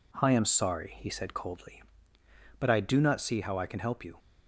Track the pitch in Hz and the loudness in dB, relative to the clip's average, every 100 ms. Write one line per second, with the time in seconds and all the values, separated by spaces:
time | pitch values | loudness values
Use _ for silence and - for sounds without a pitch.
0 | _ - 135 123 107 - 98 82 85 - | _ 0 4 4 4 2 2 -2 -8 -10
1 | 101 - 92 - 90 90 - - - - | -10 -8 -8 -8 -8 -10 -14 -20 -20 -20
2 | _ _ _ - - - 127 110 101 135 | _ _ _ -20 -20 -2 2 2 4 4
3 | 147 120 - 113 98 95 90 101 117 120 | 4 2 -2 -4 -2 -4 -4 -4 -6 -6
4 | 85 82 _ _ | -10 -16 _ _